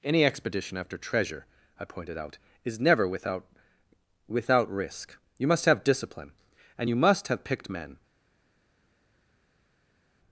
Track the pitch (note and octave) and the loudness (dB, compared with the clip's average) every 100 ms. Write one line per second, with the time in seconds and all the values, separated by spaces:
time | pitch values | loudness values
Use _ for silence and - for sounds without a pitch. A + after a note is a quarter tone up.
0 | C#3+ D#3+ C#3+ - G2+ G2 - F#2 F2 E2+ | 2 4 4 0 -6 -6 -6 -8 -8 -10
1 | - A#2 F#2 D2 - _ _ _ F2 - | -2 0 0 -6 -16 _ _ _ -14 -12
2 | E2 D#2+ D2+ - _ _ B2 A2 C#3+ C#3 | -10 -10 -10 -14 _ _ -10 0 2 4
3 | F#2+ F#2+ G2 F#2 - _ _ _ _ _ | 2 -2 -4 -6 -10 _ _ _ _ _
4 | _ _ _ A2+ G#2+ B2+ G#2+ G2 E2 - | _ _ _ -4 2 2 2 -4 -4 -8
5 | - - _ _ C3+ E3 E3+ C3 C#3 C3 | -16 -20 _ _ 0 2 4 4 2 0
6 | - - D2 _ _ _ _ - A#2+ A#2 | -2 -12 -18 _ _ _ _ -6 -2 4
7 | F3 F#3+ - B2 - C3+ - F#2 D2 B1+ | 4 4 0 -4 -2 -6 -4 -10 -10 -16
8 | _ _ _ _ _ _ _ _ _ _ | _ _ _ _ _ _ _ _ _ _
9 | _ _ _ _ _ _ _ _ _ _ | _ _ _ _ _ _ _ _ _ _
10 | _ _ _ | _ _ _